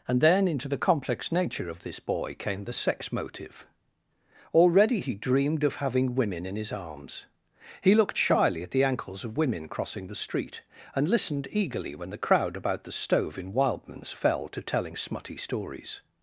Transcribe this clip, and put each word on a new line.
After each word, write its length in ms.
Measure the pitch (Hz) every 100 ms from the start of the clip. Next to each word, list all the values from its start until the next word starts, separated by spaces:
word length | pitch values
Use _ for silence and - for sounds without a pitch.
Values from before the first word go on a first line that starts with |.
| -
And 120 | 123
then 280 | 156 190 190
into 200 | 143 135
the 120 | 135
complex 520 | - 160 - 120 -
nature 380 | 170 170 - 87
of 140 | 82
this 160 | 87 80
boy 360 | - 90 73
came 280 | 71 107 98
the 100 | 101
sex 380 | - - - -
motive. 560 | 113 73 - 78 - - _ _ _ _ _ _ - -
Already 460 | 165 175 175 214 220
he 160 | 139
dreamed 480 | 101 127 135 139 156
of 120 | 143
having 400 | - 139 127 131
women 300 | 123 107 87
in 100 | 92
his 180 | 104 107
arms. 540 | 104 85 71 71 - - _ _ _ - -
He 160 | 185
looked 220 | 214 214 -
shyly 460 | - 220 151 82
at 80 | 87
the 120 | 135
ankles 400 | 135 127 - 101
of 140 | 113 113
women 300 | 151 90 78
crossing 380 | - 101 104 92
the 80 |
street, 460 | 104 - 151 - - _ - -
and 120 | - 151
listened 400 | 220 - 143 139
eagerly 440 | 208 175 113 76
when 140 | 76 90
the 80 | 95
crowd 400 | - 180 92 95
about 260 | 101 98
the 80 | -
stove 460 | - - 151 87 76
in 160 | 92
Wildman's 580 | 110 135 87 - - -
fell 380 | - 143 78 71
to 120 | -
telling 360 | - 123 85
smutty 420 | 82 - 78 - 78
stories. 640 | - 117 90 69 - - _ _